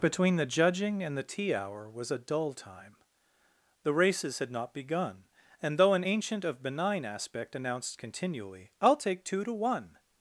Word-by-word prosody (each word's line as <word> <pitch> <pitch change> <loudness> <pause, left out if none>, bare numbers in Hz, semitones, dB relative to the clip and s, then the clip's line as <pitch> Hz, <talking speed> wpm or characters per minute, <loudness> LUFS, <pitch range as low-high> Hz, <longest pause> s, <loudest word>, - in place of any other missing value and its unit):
Between 180 +2 +4
the 150 -3 +2
judging 180 +8 +3
and 150 -4 -4
the 135 - -2
tea 200 +8 -2
hour 100 +2 -5
was 120 +2 -8
a - - -1
dull 150 +4 -2
time. 95 -6 -16 0.9
The 150 - +2
races 180 -5 +3
had 135 - -3
not 120 0 -6
begun, 140 - -4 0.4
and 150 0 -2
though 190 +2 +9
an 185 -1 +2
ancient 210 +1 0
of 145 -6 -3
benign 170 +9 -1
aspect 110 +4 -7
announced 125 -2 -4
continually, 110 - -8
'I'll 250 +8 +8
take 190 -9 -2
two 190 +1 -1
to 235 +2 -4
one!' 235 +3 -2
155 Hz, 175 wpm, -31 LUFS, 120-190 Hz, 0.9 s, though